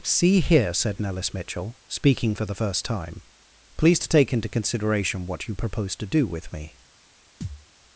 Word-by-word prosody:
"See 185 Hz, +3 st, +5 dB
here," 150 Hz, -, +4 dB
said 100 Hz, +2 st, 0 dB
Nellis 95 Hz, -2 st, -3 dB
Mitchell, 95 Hz, +4 st, -8 dB
speaking 120 Hz, -7 st, +2 dB
for 110 Hz, +1 st, -4 dB
the 100 Hz, -, -7 dB
first 100 Hz, -3 st, -2 dB
time. 90 Hz, -8 st, -6 dB, 0.5 s
"Please 165 Hz, +1 st, +5 dB
to -, -, -3 dB
take 145 Hz, -5 st, +5 dB
into 115 Hz, -2 st, -1 dB
consideration 105 Hz, -4 st, -1 dB
what 90 Hz, -, -7 dB
you 110 Hz, -, -6 dB
propose 105 Hz, -2 st, -4 dB
to 110 Hz, -, -7 dB
do 145 Hz, +4 st, +2 dB
with 85 Hz, -3 st, -9 dB
me? 75 Hz, 0 st, -12 dB
105 Hz, 165 wpm, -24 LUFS, 95-120 Hz, 0.5 s, See